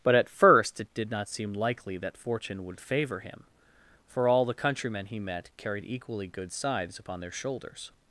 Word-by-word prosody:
But 125 0 +7
at 120 - +6
first - - +8
it - - -6
did 115 0 -4
not 105 -2 -4
seem 105 -3 -5
likely 110 -3 -2
that 95 +1 -7
fortune 110 -5 -5
would 90 0 -12
favor 145 +2 -1
him, - - -15 0.7
for 125 -1 +1
all 125 +1 +6
the 120 - -2
countrymen 125 -7 -2
he 110 0 -8
met 90 -4 -7
carried 105 0 -5
equally 115 -4 -7
good 90 0 -10
scythes 110 -8 -3
upon 90 -1 -10
their 90 0 -10
shoulders. 130 +3 -7
110 Hz, 195 wpm, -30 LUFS, 95-125 Hz, 0.7 s, first